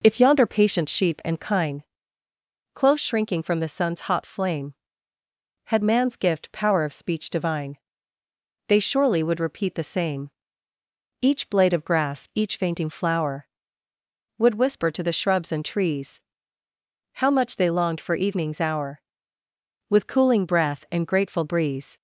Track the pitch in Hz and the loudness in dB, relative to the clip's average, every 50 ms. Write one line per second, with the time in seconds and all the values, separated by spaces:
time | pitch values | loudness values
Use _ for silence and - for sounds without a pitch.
0 | - 220 - - 240 269 294 277 240 - - - 208 208 - 180 156 - - - | 4 2 4 6 6 6 6 4 2 2 4 2 2 2 2 0 -2 -2 0 0
1 | 190 170 156 - - 160 165 - - - 214 190 165 151 139 143 - _ _ _ | 0 0 -2 -4 -4 -6 -6 -6 -4 -2 -2 0 0 -2 -4 -8 -12 _ _ _
2 | _ _ _ _ _ _ _ _ _ _ _ _ _ _ _ - - 269 294 302 | _ _ _ _ _ _ _ _ _ _ _ _ _ _ _ 0 2 2 2 2
3 | - - - 220 214 - 185 165 160 - 170 165 160 160 - - 180 170 170 - | -2 -2 0 -2 0 0 -2 -4 0 -2 -2 -2 -2 -4 -2 -2 -2 -2 -2 -6
4 | - - 190 160 - - - - 190 190 165 147 139 143 - _ _ _ _ _ | -4 -4 -4 -4 -4 -8 -6 -4 -2 -2 -2 -4 -6 -8 -12 _ _ _ _ _
5 | _ _ _ _ _ _ _ _ _ _ _ _ _ - 226 214 208 208 226 240 | _ _ _ _ _ _ _ _ _ _ _ _ _ -2 0 0 2 2 2 2
6 | 254 254 - _ - 175 160 - - - - - 208 214 202 175 156 147 - - | 2 0 -2 _ 0 0 0 -2 -8 -18 -8 -2 0 2 2 2 0 -2 -4 -6
7 | - - 170 156 - - - 165 143 165 160 151 143 139 139 _ _ _ _ _ | -4 -4 -4 -4 -4 -4 -4 -2 -2 -2 -4 -4 -6 -8 -12 _ _ _ _ _
8 | _ _ _ _ _ _ _ _ _ _ _ _ _ - 208 214 202 - - 269 | _ _ _ _ _ _ _ _ _ _ _ _ _ 2 2 2 2 2 2 2
9 | 285 262 196 165 156 165 170 170 165 160 - - 202 185 _ - 156 - - 185 | 2 2 2 2 0 0 0 -2 -2 -6 -4 -4 -4 -4 _ -4 -6 -2 -2 -2
10 | 170 160 143 139 143 143 _ _ _ _ _ _ _ _ _ _ _ _ _ _ | -2 -2 -4 -6 -8 -10 _ _ _ _ _ _ _ _ _ _ _ _ _ _
11 | _ _ _ _ - 262 285 - - _ - 196 185 180 170 160 _ - 170 160 | _ _ _ _ 0 0 2 0 -4 _ 2 4 4 4 2 0 _ -2 0 0
12 | 151 143 143 - - - _ 214 214 - - - 196 175 170 - 160 151 - - | 0 -2 -4 -8 -10 -6 _ -4 -2 -2 -2 -4 -2 -4 -2 -2 -4 -6 -6 -4
13 | - 170 165 165 160 143 135 143 - _ _ _ _ _ _ _ _ _ _ _ | -2 0 0 0 0 -2 -4 -6 -12 _ _ _ _ _ _ _ _ _ _ _
14 | _ _ _ _ _ _ _ - 220 240 214 208 247 277 - _ - 165 - - | _ _ _ _ _ _ _ 2 2 2 4 2 0 0 0 _ -2 -2 -2 -2
15 | 165 175 165 - - 202 190 185 170 - 165 156 156 - - 208 190 170 147 139 | -2 -2 -2 0 0 0 0 0 0 -2 -6 -4 -6 -4 -2 0 0 0 0 -2
16 | 139 - - - _ _ _ _ _ _ _ _ _ _ _ _ _ _ _ _ | -6 -8 -12 -12 _ _ _ _ _ _ _ _ _ _ _ _ _ _ _ _
17 | _ _ _ - 262 277 285 262 247 - - - 185 175 170 180 175 170 165 165 | _ _ _ 0 0 2 4 2 0 0 0 0 0 2 2 2 0 0 -2 -4
18 | - - 170 - 185 202 196 185 160 156 151 - 170 156 156 151 143 139 143 _ | -4 -4 -2 0 0 0 0 -2 -2 -2 -2 -2 -2 -2 -2 -2 -4 -6 -8 _
19 | _ _ _ _ _ _ _ _ _ _ _ _ _ _ _ _ _ _ 202 208 | _ _ _ _ _ _ _ _ _ _ _ _ _ _ _ _ _ _ 0 0
20 | - - - 262 262 254 247 208 190 160 175 170 160 147 143 - - _ - 170 | 0 2 2 2 4 4 4 2 2 2 2 2 2 0 -2 -6 -10 _ -4 -4
21 | 170 - 190 190 202 - - 185 156 151 170 170 160 143 135 135 139 - - _ | -2 0 0 0 0 0 -2 -4 -2 0 0 0 0 0 -2 -4 -6 -8 -10 _